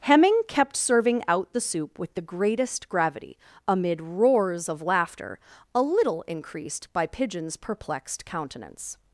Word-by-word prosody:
Hemming 350 - +8
kept 275 -1 +2
serving 240 -1 +4
out 175 +2 +1
the 245 - -1
soup 170 -11 -3
with 170 -1 -8
the 185 - -4
greatest 210 +9 -1
gravity 165 -4 -2 0.3
amid 180 -4 +1
roars 180 -1 +2
of 160 -1 -6
laughter, 175 0 -1 0.4
a 250 - +5
little 325 - +2
increased 155 -1 -9
by 170 -2 +1
Pigeon's 170 -9 -5
perplexed 215 -2 -7
countenance. - - -9
190 Hz, 140 wpm, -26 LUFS, 165-245 Hz, 0.4 s, Hemming